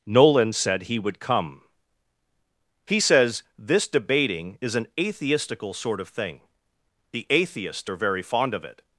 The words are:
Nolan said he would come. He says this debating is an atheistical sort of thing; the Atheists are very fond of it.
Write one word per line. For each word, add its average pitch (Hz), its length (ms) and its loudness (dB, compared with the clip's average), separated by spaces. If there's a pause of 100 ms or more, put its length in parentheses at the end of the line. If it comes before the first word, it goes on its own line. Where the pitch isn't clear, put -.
Nolan 120 480 6
said 95 300 -2
he 117 160 -4
would 98 200 -6
come. 85 420 -2 (1200)
He 214 140 0
says 127 460 4 (140)
this 147 300 0
debating 104 720 -2
is 120 140 -4
an 113 120 -2 (120)
atheistical 147 720 -4
sort 104 260 -6
of 92 100 -10
thing; 90 320 -8 (720)
the 120 200 -8
Atheists 123 580 -2
are 95 80 -6
very 95 260 -2
fond 123 300 -2
of 85 120 -8
it. 60 160 -20 (180)